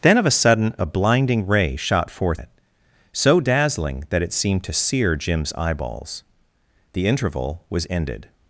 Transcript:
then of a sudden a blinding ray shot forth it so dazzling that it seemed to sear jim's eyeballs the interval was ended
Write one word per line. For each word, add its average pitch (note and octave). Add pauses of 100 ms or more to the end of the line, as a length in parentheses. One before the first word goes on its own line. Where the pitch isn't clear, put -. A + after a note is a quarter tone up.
then F#3+
of A3+
a D3
sudden A2
a G2
blinding A2+
ray F#2
shot -
forth F2
it - (640)
so D3+
dazzling B2
that F2
it E2+
seemed F#2+
to -
sear G#2
jim's D#2
eyeballs C#2+ (680)
the F#2
interval D#2
was E2+
ended C2+ (180)